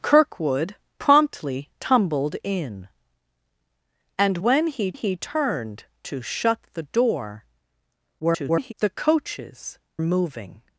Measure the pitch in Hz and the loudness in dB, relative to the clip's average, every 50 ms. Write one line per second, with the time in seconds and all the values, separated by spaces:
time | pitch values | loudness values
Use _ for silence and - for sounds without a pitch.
0 | - - 285 302 302 _ - - 160 147 131 135 160 190 - _ _ _ _ _ | 4 6 6 6 6 _ -2 -4 -2 -2 0 0 -2 -4 -8 _ _ _ _ _
1 | - - 285 302 302 285 - - - 143 131 135 143 _ _ _ - - 262 240 | 4 6 6 6 6 2 -4 -8 -6 -4 -4 -4 -6 _ _ _ 0 2 4 4
2 | 202 165 151 139 139 151 156 - - 202 196 185 156 123 104 95 95 - _ _ | 4 2 0 0 0 -2 -4 -4 -6 -4 -4 -4 -4 -6 -8 -10 -14 -16 _ _
3 | _ _ _ _ _ _ _ _ _ _ _ _ _ _ _ _ _ _ _ _ | _ _ _ _ _ _ _ _ _ _ _ _ _ _ _ _ _ _ _ _
4 | _ _ _ - 202 196 190 170 180 233 262 294 330 330 - - 208 190 175 - | _ _ _ 0 2 2 2 2 2 2 4 4 2 0 -2 -2 -4 -4 -4 -4
5 | - 202 185 - - - - 311 294 247 180 131 113 110 104 - - _ _ _ | -2 -2 -2 -4 -6 -4 -2 -2 0 0 -2 -2 -4 -6 -10 -12 -16 _ _ _
6 | - - - 131 120 - - - - 226 226 - _ _ _ 175 151 _ - 233 | -10 -8 -8 -8 -6 -8 -8 0 0 0 0 0 _ _ _ -10 -10 _ 0 2
7 | 254 240 185 139 113 104 104 104 _ _ _ _ _ _ _ _ _ _ _ _ | 2 2 0 -2 -4 -8 -10 -14 _ _ _ _ _ _ _ _ _ _ _ _
8 | _ _ _ _ 156 165 165 - 147 131 165 285 262 - - _ - 202 _ - | _ _ _ _ 0 0 0 0 0 0 0 0 -2 -4 -4 _ -2 -2 _ 0
9 | - 302 330 302 _ - - - 117 107 - - - - - _ _ _ _ - | 2 2 2 2 _ -6 -10 -10 -12 -14 -16 -16 -16 -18 -18 _ _ _ _ -4
10 | 160 165 175 185 180 156 - 120 104 90 107 117 _ _ _ | -2 0 0 0 0 -2 -6 -10 -12 -12 -16 -20 _ _ _